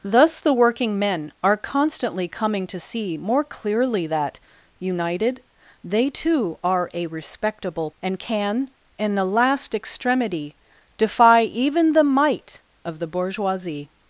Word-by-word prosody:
Thus 250 +11 +5
the 300 - +3
working 235 -3 +3
men 185 -7 -1
are 200 +3 +5
constantly 245 - -1
coming 205 +1 -2
to 180 - -8
see 190 -2 -5
more 235 - 0
clearly 220 - -1
that, 150 -3 -3 0.4
united, 185 +7 -2 0.4
they 225 +8 +1
too 280 - -1
are 180 0 +1
a 175 0 -4
respectable 165 0 -5
and 185 0 -4
can, 220 +5 -2 0.3
in 210 -1 -1
the 195 -1 +1
last 245 +6 +2
extremity, 220 - -1 0.4
defy 230 +1 +7
even 295 +8 +2
the 310 -1 +6
might 280 0 +1 0.2
of 165 -2 -8
the 170 - -4
bourgeoisie. 180 -4 -4
210 Hz, 130 wpm, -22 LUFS, 180-250 Hz, 0.4 s, defy